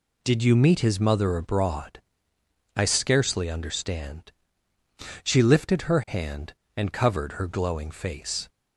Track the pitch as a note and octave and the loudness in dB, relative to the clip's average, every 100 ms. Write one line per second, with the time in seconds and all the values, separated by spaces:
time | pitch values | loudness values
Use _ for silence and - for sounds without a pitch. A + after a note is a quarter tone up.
0 | _ _ - A#2+ A#2+ A#2+ D3 F3+ A#2 G2 | _ _ -2 2 4 6 6 4 2 2
1 | G#2+ G#2+ G2 F2 E2 G2 F#2+ D2 D2+ - | 2 2 2 -2 -2 0 0 -2 -10 -20
2 | _ _ _ _ _ _ _ - G#2 - | _ _ _ _ _ _ _ -2 0 0
3 | - C3 - - E2+ E2 D#2+ - - E2 | 2 2 2 -2 -4 -6 -6 -6 -6 -6
4 | C#2+ D#2 - _ _ _ _ _ _ _ | -8 -14 -18 _ _ _ _ _ _ _
5 | - - - C3+ A#2 D#3 - F3+ - E3 | -18 -10 0 4 6 4 4 -2 0 -2
6 | - G#2 D#2 C#2+ D#2 - _ - G2+ - | -2 -6 -6 -8 -12 -16 _ -6 -6 0
7 | B2 F2+ D2 - F#2 F#2+ F2+ D#2+ D#2 - | 0 0 -6 -6 -6 -2 -2 -4 -8 -8
8 | F#2+ C#2+ - - - _ _ | -8 -8 -8 -8 -10 _ _